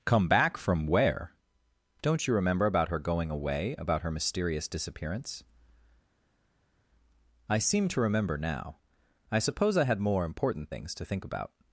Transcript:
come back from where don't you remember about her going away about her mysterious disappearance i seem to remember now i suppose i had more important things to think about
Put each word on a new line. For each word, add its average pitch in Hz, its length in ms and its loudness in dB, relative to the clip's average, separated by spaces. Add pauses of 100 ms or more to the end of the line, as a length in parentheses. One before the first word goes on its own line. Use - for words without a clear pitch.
come 208 220 4
back 143 300 4
from 78 300 0
where 92 460 2 (680)
don't 156 260 0
you 127 60 2
remember 92 320 4
about 90 240 2
her 82 100 -2
going 85 300 0
away 73 480 -2
about 78 240 -2
her 82 100 -4
mysterious 78 560 -2
disappearance 82 760 -8 (2000)
i 110 100 4
seem 196 300 2
to 139 120 0
remember 104 360 2
now 76 400 -4 (540)
i 110 80 2
suppose 196 380 0
i 151 80 4
had 117 140 0
more 101 260 2
important 80 460 -4
things - 260 -10
to - 100 -8
think 95 200 -6
about - 280 -8 (200)